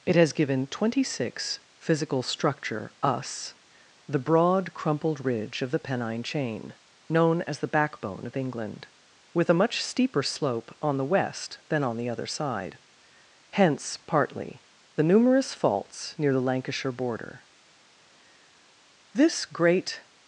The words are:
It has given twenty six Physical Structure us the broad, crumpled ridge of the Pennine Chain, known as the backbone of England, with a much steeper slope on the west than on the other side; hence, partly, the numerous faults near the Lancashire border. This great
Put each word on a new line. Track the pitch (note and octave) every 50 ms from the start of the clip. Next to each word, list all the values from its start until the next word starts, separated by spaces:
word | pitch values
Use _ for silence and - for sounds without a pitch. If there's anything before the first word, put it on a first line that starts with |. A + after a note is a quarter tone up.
| _
It | - F3
has | F3 E3+ D3 -
given | - D#3 C3 C#3 C3 C3
twenty | - - - G#3 A3+ A#3+ C#4 C4 - - - B2+ A2+
six | - - - - - - _ _ _
Physical | _ - - E3 C#3 D#3 - C#3+ C3 B2
Structure | - - - - D3+ C3+ - - - A#2 G#2+ G#2+ A2+ _ _ -
us | C#3+ A#2+ A#2+ - - - - - - - _ _ _ _ - - _ _ _ _
the | - C#3 C#3+
broad, | B2+ D#3 D#3+ E3 E3+ F3+ F#3 F#3+ F#3 F3 -
crumpled | - - D#3+ D3+ D3 - D#3+ D#3 C#3 B2
ridge | C3 B2 A2 G#2+ B2+ - -
of | C3+ B2
the | C#3+ -
Pennine | - C3+ C3+ B2 A#2+ A2+ A2+ A#2 A#2+
Chain, | - - D3 C3+ A#2 A2 F2 - C#2 - _ _ _ _ _ _
known | - D#3+ E3 E3 E3 E3 E3+ -
as | - D3+ -
the | -
backbone | C#3+ - D3+ D3+ D3+ - - - G#2 F#2 - -
of | A#2+ -
England, | C#3 C3 C3 A#2+ A2+ A2 G2+ - - - - _ _ _ _ _ _ _ _ _
with | E3+ E3 -
a | E3+
much | E3 G3+ A#3+ - -
steeper | - - - - B3+ C4 - C#3+ B2+
slope | - - - D#3+ C3+ A#2+ A#2 - - - _
on | - D3+ C#3
the | C3+ C3+
west | C#3 F#3 F#3 A#2+ - - - - - - - _ _
than | E3 D3+ C#3+
on | B2 A2+
the | A#2 A#2+ A#2+
other | A#2 A2+ B2
side; | - - - D#3 C#3 A#2+ G2 F#2+ D#2 - - _ _ _ _ _ _ _ _ _ _ _ _ _ _
hence, | - - G3 E3 C#3 - - - -
partly, | - _ - - D3+ B2+ - - A2+ - - - - _ _ _ _ _ _ _
the | - D3+
numerous | D#3+ F#3 A3 A#3+ B3+ B3+ C4+ C4+ - -
faults | - - C3+ G2+ G2 - - - - - - -
near | - D3+ C#3+ C3
the | C3
Lancashire | B2+ C3 B2+ C3 B2+ - C3 - - C3+
border. | B2 B2 B2+ B2 A#2 - - - - C3 - _ _ _ _ _ _ _ _ _ _ _ _ _ _ _ _ _ _ _ _ _ _ _ _ _ _ _ _ _ _ _ _ _ -
This | G#3 D4 E4 - - -
great | - D3 - E3 E3+ F3 F#3+ - - - - - _ _ _ _